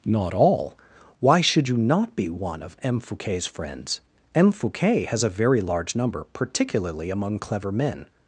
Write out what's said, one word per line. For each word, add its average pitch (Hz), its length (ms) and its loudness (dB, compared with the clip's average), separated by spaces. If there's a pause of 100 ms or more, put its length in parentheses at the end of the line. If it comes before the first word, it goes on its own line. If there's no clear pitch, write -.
"Not 104 280 2
all; 117 440 2 (420)
why 151 220 6
should 147 280 2
you 123 100 0
not 156 380 2
be 92 140 -2
one 87 340 -6
of - 200 -14
M. 123 160 0
Fouquet's 98 480 -6
friends? 67 540 -8 (340)
M. 190 160 6
Fouquet 170 540 0
has 113 180 -2
a 113 60 2
very 113 320 2
large 87 340 -2
number, 110 380 -2
particularly 90 760 -2
among 101 300 -4
clever 101 320 -6
men." 107 340 -4 (220)